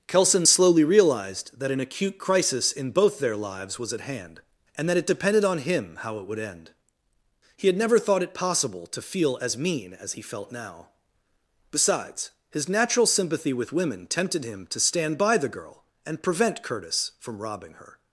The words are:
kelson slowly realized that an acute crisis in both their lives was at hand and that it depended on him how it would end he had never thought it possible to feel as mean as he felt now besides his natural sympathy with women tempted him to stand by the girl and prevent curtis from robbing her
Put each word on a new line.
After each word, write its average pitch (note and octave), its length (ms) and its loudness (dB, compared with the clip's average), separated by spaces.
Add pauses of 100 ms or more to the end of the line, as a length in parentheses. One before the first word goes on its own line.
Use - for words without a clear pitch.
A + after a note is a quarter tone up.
kelson F3+ 380 4
slowly F3 380 8
realized D3 760 4
that C3+ 120 -4
an C3+ 100 -2
acute F#3+ 380 -4
crisis F3+ 520 2
in C3 200 -8
both G3 280 4
their A#2 180 -2
lives G2 420 -8
was A#2+ 140 -6
at A2 80 -8
hand F#2+ 400 -12 (360)
and D#3 120 -2
that F3 80 2
it F3 100 2
depended G3 380 2
on F#3 140 0
him A2+ 420 -4
how A2 160 -8
it F#2+ 100 -10
would G#2+ 120 -6
end F2+ 320 -12 (840)
he - 120 -2
had F3+ 100 4
never A3+ 220 4
thought G3 240 2
it F3 100 -6
possible A#2 540 -4
to - 140 -10
feel D3+ 400 0
as A#2 160 -4
mean C3 360 -4
as G2 200 -12
he A2+ 80 -12
felt G#2 300 -12
now G2 380 -16 (840)
besides D3 600 -2 (200)
his D3+ 180 -4
natural A3+ 360 2
sympathy D#3+ 480 0
with A#2+ 200 -4
women B2+ 340 -2
tempted E3+ 380 -2
him G2+ 260 -10
to - 80 -6
stand D#3 380 0
by A3 200 2
the C#3 120 0
girl E2+ 340 -14 (240)
and D#3 160 -8
prevent F#3 400 0
curtis F#2 560 -6
from A2 200 -10
robbing G2 340 -10
her - 260 -20 (140)